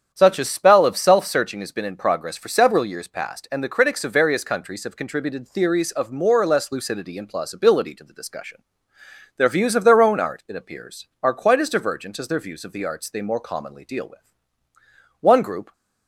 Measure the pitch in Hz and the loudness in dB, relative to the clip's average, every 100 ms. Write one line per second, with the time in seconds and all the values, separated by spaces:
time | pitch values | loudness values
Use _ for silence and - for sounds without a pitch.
0 | _ - 190 185 131 - 185 202 160 196 | _ 4 4 4 -6 2 6 8 6 2
1 | - 190 - 139 113 104 92 - 104 92 | 4 4 4 -4 -4 -8 -10 -8 -8 -4
2 | 107 87 82 - - - 240 190 113 87 | -2 -2 -4 -12 -4 2 4 4 -2 -8
3 | 85 - 76 - - 139 135 - 262 - | -10 -10 -10 -12 -10 -8 -6 0 0 0
4 | 139 123 156 135 - 98 - 101 117 - | -2 2 2 0 -4 -6 -6 -12 -12 -10
5 | 135 147 131 131 123 196 175 170 165 - | -8 -6 -6 -8 -10 -2 0 0 -2 -6
6 | 117 131 190 233 180 151 - 131 - 104 | -6 -2 2 2 2 0 0 -8 -6 -8
7 | 87 90 104 92 78 90 220 170 82 73 | -8 -12 -8 -8 -8 2 2 2 -2 -12
8 | 78 - - - - - _ _ _ _ | -20 -18 -16 -14 -16 -20 _ _ _ _
9 | - - _ - 127 170 240 220 202 226 | -20 -20 _ 0 2 2 0 2 6 6
10 | 226 202 82 65 - 92 _ 73 60 - | 4 2 -4 -6 -14 -14 _ -18 -16 -20
11 | - _ 131 131 208 262 311 208 107 76 | -20 _ -2 0 2 2 0 -2 -4 -6
12 | 92 104 127 160 104 80 - 101 92 78 | -12 -14 -6 -6 -8 -14 -14 -8 -8 -8
13 | - 107 101 117 - 82 71 69 69 131 | -10 -8 -6 -6 -6 -10 -10 -18 -12 -10
14 | - - _ _ _ _ _ _ _ _ | -10 -16 _ _ _ _ _ _ _ _
15 | _ _ 170 254 160 92 - _ _ _ | _ _ 4 4 2 -8 -12 _ _ _